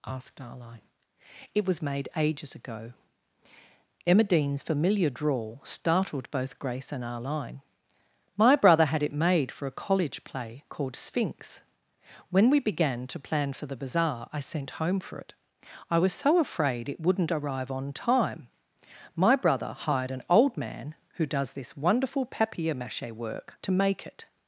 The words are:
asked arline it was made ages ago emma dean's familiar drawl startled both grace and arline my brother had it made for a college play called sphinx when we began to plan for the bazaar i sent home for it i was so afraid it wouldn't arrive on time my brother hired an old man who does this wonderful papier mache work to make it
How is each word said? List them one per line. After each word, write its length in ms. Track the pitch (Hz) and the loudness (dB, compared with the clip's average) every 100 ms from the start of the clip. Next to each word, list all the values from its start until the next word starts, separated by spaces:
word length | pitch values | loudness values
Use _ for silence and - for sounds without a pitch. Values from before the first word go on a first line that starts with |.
asked 360 | - 131 - - | -8 -10 -12 -14
arline 400 | 123 127 120 117 _ _ _ _ - - - | -14 -14 -14 -18 _ _ _ _ -20 -20 -4
it 120 | 208 | -2
was 160 | 190 175 | 0 -2
made 280 | 143 139 139 | -2 -4 -4
ages 400 | 160 156 143 135 | 0 0 0 -8
ago 380 | 117 - 110 117 - _ _ _ _ _ - - _ _ _ - | -12 -10 -10 -12 -16 _ _ _ _ _ -20 -20 _ _ _ 4
emma 160 | 190 | 4
dean's 400 | 214 170 143 139 | 6 4 2 -2
familiar 460 | - 147 175 208 156 | 0 2 2 2 0
drawl 520 | 127 151 131 110 120 | 0 0 0 -4 -10
startled 680 | - - 170 175 196 143 - | -10 -4 0 2 0 -6 -4
both 280 | 139 131 - | -4 -4 -6
grace 320 | 135 127 - | -6 -6 -8
and 120 | 131 | -8
arline 580 | 120 120 127 151 120 131 _ _ _ _ _ _ _ | -6 -6 -6 -6 -6 -12 _ _ _ _ _ _ _
my 200 | - 226 | 4 6
brother 300 | 285 196 156 | 8 8 8
had 180 | 151 147 | 6 2
it 100 | 147 | 0
made 380 | 147 170 180 127 | 0 2 2 0
for 160 | - 139 | -4 -8
a 100 | - | -8
college 460 | - 190 156 - | 0 0 0 -4
play 400 | - 135 117 127 _ | -10 -10 -8 -12 _
called 260 | - 135 | -6 -6
sphinx 680 | 127 - 240 190 - - - _ _ _ _ _ - _ | -4 -6 -4 -4 -6 -14 -16 _ _ _ _ _ -20 _
when 200 | 180 233 | 4 4
we 100 | 285 | 4
began 480 | 233 160 151 120 127 | 0 0 0 0 -6
to 120 | 160 | -10
plan 340 | - 151 139 | -2 -2 0
for 140 | 135 139 | -4 -8
the 100 | 127 | -6
bazaar 500 | 131 165 165 120 117 | -4 0 0 -2 -8
i 80 | 151 | -8
sent 400 | - 151 139 - | -6 -8 -8 -4
home 180 | 160 190 | -2 -2
for 180 | - - | -6 -14
it 180 | - _ _ _ - - - | -14 _ _ _ -20 -20 0
i 80 | 170 | 2
was 160 | 190 | 2
so 240 | - 277 349 | 2 4 4
afraid 500 | 294 - 143 120 117 | 2 0 0 0 -6
it 120 | - | -2
wouldn't 320 | 160 190 165 | 0 2 0
arrive 380 | 160 143 135 127 | 0 -2 -4 -4
on 220 | 131 139 | -4 -6
time 560 | - - 262 151 - 123 _ _ _ - - - | -4 2 2 2 -4 -14 _ _ _ -20 -20 -12
my 220 | - 190 269 | 2 4 6
brother 380 | 175 127 117 | 4 2 -2
hired 360 | 120 - 135 127 | -4 -2 0 -2
an 120 | 131 - | -6 4
old 300 | 180 277 165 | 6 6 2
man 380 | 113 113 127 - _ | -6 -6 -10 -12 _
who 120 | - 151 | -4 0
does 260 | 143 135 | 0 -2
this 240 | - 127 - | -6 -10 -2
wonderful 480 | 151 240 254 277 | 2 2 0 -2
papier 480 | 254 - 220 - 160 | -4 -2 -2 0 -2
mache 400 | 131 123 - 120 | -2 -6 -6 -8
work 460 | 113 113 107 - - | -6 -6 -6 -10 -10
to 100 | - | 0
make 360 | 185 196 196 - | 2 2 0 -8
it 180 | - - _ | -16 -20 _